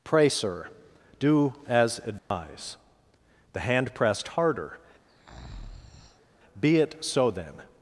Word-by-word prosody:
"Pray, 155 -2 +5
sir, - - -3 0.5
do 145 0 +3
as 120 -1 +3
advise." 100 -6 -9 0.8
The - - -6
hand 125 0 0
pressed 105 0 0
harder. 165 -2 -2 1.8
"Be 155 +8 +4
it 155 +1 -1
so 145 -6 +2
then." 90 -8 -13
130 Hz, 100 wpm, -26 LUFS, 110-155 Hz, 1.8 s, Pray